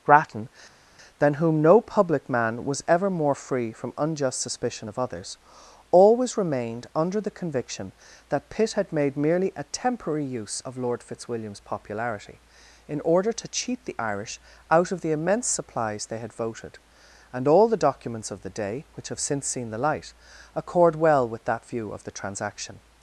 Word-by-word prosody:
Grattan, 145 -6 +6 0.7
than 145 0 +5
whom 155 0 +2
no 175 +9 +9
public 170 - +1
man 115 -1 0
was 140 -1 -3
ever 175 +4 +4
more 150 -6 +1
free 125 -4 -4
from 120 +2 -10
unjust 145 -4 -1
suspicion 120 -2 -4
of 105 - -10
others, 95 -8 -6 0.5
always 225 +7 +8
remained 120 - -3
under 185 +7 +1
the 210 - -5
conviction 125 - -6 0.4
that 145 -1 -2
Pitt 220 0 0
had 200 -3 -2
made 145 -3 0
merely 175 +6 +2
a 145 - -7
temporary 160 - -3
use 120 -6 -6
of 130 -1 -12
Lord 120 -1 -3
Fitzwilliam's 110 -4 -9
popularity, 105 +1 -7 0.5
in 150 0 -5
order 185 +8 +3
to 230 - -9
cheat 250 0 -3
the - - -9
Irish 110 +1 -5 0.3
out 170 +4 +5
of 180 -3 -4
the 160 -2 -2
immense 185 +10 +1
supplies 110 -4 -2
they 115 0 -8
had 115 -2 -11
voted; 115 -1 -8 0.5
and 125 +2 -4
all 190 +10 +8
the 220 -8 0
documents 115 -6 -1
of 100 -2 -11
the 95 - -9
day, 105 - -6
which - - -11
have - - -9
since 140 -2 -1
seen 120 -4 -3
the 110 - -7
light, 150 +2 -2 0.4
accord 170 -2 +4
well 150 -6 +5
with 115 0 -10
that 115 - -3
view 115 -5 -7
of - - -12
the - - -11
transaction. 100 +1 -8
140 Hz, 175 wpm, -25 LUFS, 115-165 Hz, 0.7 s, no